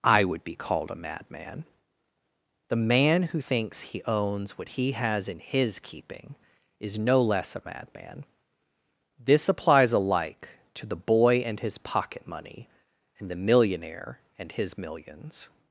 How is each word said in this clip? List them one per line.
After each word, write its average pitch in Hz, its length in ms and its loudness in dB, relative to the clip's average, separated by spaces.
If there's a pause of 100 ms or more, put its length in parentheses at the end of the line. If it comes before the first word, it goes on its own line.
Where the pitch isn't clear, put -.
I 107 200 6
would 87 200 -2
be 85 120 -10
called - 360 -4
a - 40 -8
madman. - 680 -12 (1040)
The 123 60 2
man 131 480 4
who 160 180 -2
thinks 117 420 -2
he - 220 -10
owns 101 540 -2
what 90 120 -10
he 131 240 -2
has 107 340 -2
in 87 120 -8
his 123 400 -2
keeping - 560 -16 (460)
is 107 180 -6
no 123 240 4
less 101 320 0
a - 100 -8
madman. - 600 -14 (920)
This 131 300 4
applies 135 440 6
alike 95 560 0 (260)
to - 100 -10
the 104 120 -6
boy 113 400 4
and 117 240 -4
his 107 180 -6
pocket - 480 -4
money, - 420 -14 (500)
and 95 120 -10
the 90 40 -4
millionaire 95 840 0 (160)
and 87 160 -12
his 101 240 -6
millions. 80 720 -12 (220)